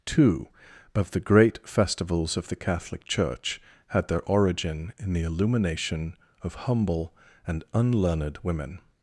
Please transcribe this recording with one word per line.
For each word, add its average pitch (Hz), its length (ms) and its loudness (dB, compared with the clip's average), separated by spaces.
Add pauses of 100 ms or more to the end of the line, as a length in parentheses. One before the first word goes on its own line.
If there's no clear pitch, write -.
Two 113 420 4 (480)
of 101 160 0
the 98 80 -2
great 107 480 6
festivals 85 680 0
of 90 140 -6
the - 80 -6
Catholic - 480 -6
Church - 580 -4 (260)
had 92 200 0
their 82 140 0
origin 87 760 0
in 95 160 -4
the 85 100 0
illumination 82 920 -2 (260)
of - 260 -8
humble 90 460 -2 (320)
and 80 280 -6
unlearned 90 680 0
women. 82 380 -6 (240)